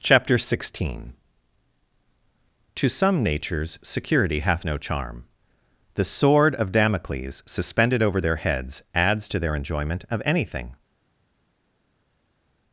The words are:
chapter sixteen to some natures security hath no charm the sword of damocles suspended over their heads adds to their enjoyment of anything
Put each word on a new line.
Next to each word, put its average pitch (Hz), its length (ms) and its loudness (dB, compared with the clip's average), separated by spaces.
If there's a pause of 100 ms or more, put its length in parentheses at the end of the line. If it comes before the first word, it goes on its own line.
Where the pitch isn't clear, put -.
chapter 131 360 4
sixteen 60 720 -4 (1600)
to - 160 0
some 190 320 2
natures 78 640 -2
security 90 560 0
hath 85 260 0
no 76 140 -2
charm 62 480 -6 (720)
the 98 80 2
sword 147 500 4
of 98 160 -2
damocles 90 760 0
suspended 113 560 0
over 98 200 2
their 82 160 0
heads 65 460 -4 (120)
adds 101 320 0
to 98 140 -2
their 78 160 -2
enjoyment 73 520 -4
of 113 160 -4
anything 92 520 -4 (2000)